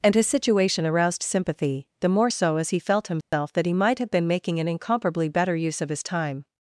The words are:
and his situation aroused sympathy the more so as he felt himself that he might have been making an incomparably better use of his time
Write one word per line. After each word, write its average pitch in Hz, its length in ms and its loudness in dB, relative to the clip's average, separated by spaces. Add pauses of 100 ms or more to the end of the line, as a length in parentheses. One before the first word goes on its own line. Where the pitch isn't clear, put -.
and 202 120 6
his 220 100 4
situation 196 600 2
aroused 170 360 2
sympathy 151 680 -2 (120)
the 180 100 2
more 214 220 4
so 165 260 0
as 160 140 -2
he 180 100 -2
felt 208 280 -2
himself 151 440 -4
that 170 140 -2
he 175 80 0
might 214 260 2
have 240 100 -4
been 170 180 0
making 175 300 -2
an 160 100 -2
incomparably 170 600 -2
better 175 280 0
use 165 260 -2
of 147 80 -4
his 147 140 -6
time 147 420 -6 (180)